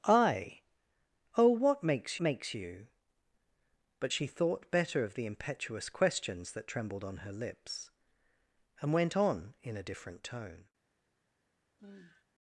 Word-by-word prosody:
'I! 230 +2 +5 0.8
Oh 235 +1 +11
what 280 +4 +4
makes 145 - 0
makes 150 -8 0
you' 95 0 -10 1.1
But - - -1
she 150 - +1
thought 170 +6 -1
better 175 -1 +3
of 105 -3 -5
the 125 - -4
impetuous 105 -1 -6
questions 90 -2 0
that 110 - -9
trembled 100 -4 -5
on 95 -1 -8
her 100 +5 -11
lips, 110 +5 -8 0.9
and 145 - 0
went 170 +1 +3
on 195 - +2
in 115 -5 -8
a 100 - -8
different - - -11
tone. - - -11
125 Hz, 125 wpm, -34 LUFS, -, 1.1 s, Oh